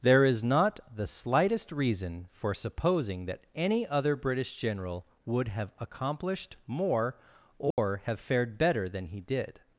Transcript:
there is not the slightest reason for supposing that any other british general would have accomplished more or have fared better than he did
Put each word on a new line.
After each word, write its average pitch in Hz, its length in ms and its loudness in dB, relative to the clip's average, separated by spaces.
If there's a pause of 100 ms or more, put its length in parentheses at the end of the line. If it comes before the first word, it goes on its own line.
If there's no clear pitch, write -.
there 131 220 10
is 117 180 4
not 151 360 2 (140)
the 107 120 -4
slightest 175 640 0
reason 95 600 -2
for 104 220 -4
supposing 110 720 -2
that 90 280 -8
any 208 340 0
other 147 280 0
british 131 400 -2
general 92 500 -4 (200)
would 120 240 0
have 101 280 -6
accomplished 147 800 -6 (100)
more 131 500 -2 (420)
or 104 480 -2
have 110 140 -4
fared 120 380 -2
better 131 300 0
than 92 200 -6
he 98 120 -8
did 127 400 -6 (200)